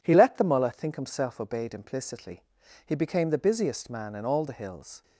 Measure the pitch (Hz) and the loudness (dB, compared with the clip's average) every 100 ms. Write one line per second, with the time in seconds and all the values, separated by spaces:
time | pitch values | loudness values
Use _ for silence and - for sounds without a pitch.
0 | - 165 254 - 196 131 127 - 156 151 | 8 8 8 6 2 4 2 -2 -8 -6
1 | 135 - 127 - 104 117 117 104 104 131 | -8 -4 -6 -4 -8 -6 -6 -10 -8 -8
2 | - 120 - 90 _ _ _ - _ 156 | -8 -12 -14 -18 _ _ _ -20 _ -2
3 | 160 180 165 151 190 226 180 - - 117 | 0 0 0 2 2 2 -2 -4 -10 -10
4 | 107 104 113 147 151 - 101 85 - - | -8 -6 -2 -2 -4 -8 -12 -12 -18 -20
5 | _ | _